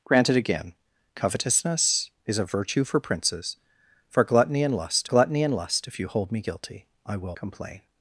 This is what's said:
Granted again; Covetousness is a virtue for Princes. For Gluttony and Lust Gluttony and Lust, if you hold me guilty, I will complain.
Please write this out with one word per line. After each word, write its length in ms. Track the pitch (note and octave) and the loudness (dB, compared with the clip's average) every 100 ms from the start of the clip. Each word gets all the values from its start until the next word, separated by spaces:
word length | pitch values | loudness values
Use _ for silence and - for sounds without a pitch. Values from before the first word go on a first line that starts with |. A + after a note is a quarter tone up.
Granted 320 | - B2+ B2+ B2+ | 4 4 6 2
again; 380 | G#2+ E2 E2+ _ _ _ _ | 2 -4 -4 _ _ _ _
Covetousness 960 | - G2 - B2+ - E3+ E3 - - - _ | -2 -2 0 0 2 2 0 2 0 -4 _
is 120 | - G#2+ | -4 -2
a 80 | |
virtue 380 | F#2 G2 G2+ - | -2 -2 0 -2
for 160 | C3+ D3+ | 0 0
Princes. 580 | - E2+ - E2+ - - _ _ _ _ _ | 0 -2 -2 -4 -10 -12 _ _ _ _ _
For 140 | B2+ | 2
Gluttony 400 | A#2+ A#2 B2+ C#3+ | 6 6 4 2
and 120 | C#3+ | 0
Lust 340 | A2 E2 - | -2 -2 -4
Gluttony 380 | - B2 D3 D3 | 2 4 4 2
and 120 | D3+ | 0
Lust, 320 | A2 F2 - - | -2 -2 -6 -6
if 120 | - | -8
you 80 | F#2 | -4
hold 240 | A2+ F#2+ | -2 -2
me 100 | A2 | -4
guilty, 460 | G2+ E2 - - _ _ | -6 -8 -12 -16 _ _
I 120 | - G#2 | -8 -8
will 200 | F2+ | -6
complain. 460 | F2 G2+ - D2 F#2+ _ _ | -8 -10 -10 -14 -14 _ _